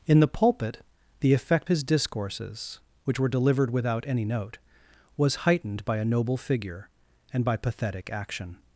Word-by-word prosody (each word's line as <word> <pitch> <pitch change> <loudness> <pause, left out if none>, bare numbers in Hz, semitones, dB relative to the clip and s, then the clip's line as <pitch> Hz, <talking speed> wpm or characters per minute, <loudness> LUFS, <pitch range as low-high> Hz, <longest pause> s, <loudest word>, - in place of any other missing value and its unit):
In 155 -1 +9
the 155 - +8
pulpit 220 - +1 0.4
the 135 0 +5
effect 165 +5 +2
his 175 -5 +2
discourses, 115 -6 -2 0.3
which 135 -1 -1
were 130 0 +2
delivered 130 0 +3
without 120 -1 -1
any 125 -6 -1
note, 110 -1 -4 0.6
was 145 +2 +1
heightened 105 - +2
by 115 - -1
a 110 - -2
noble 120 +2 +1
figure 105 -8 -4 0.4
and 125 -2 0
by 120 -2 +2
pathetic 105 -4 -5
action. 100 -3 -7
120 Hz, 160 wpm, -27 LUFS, 110-140 Hz, 0.6 s, In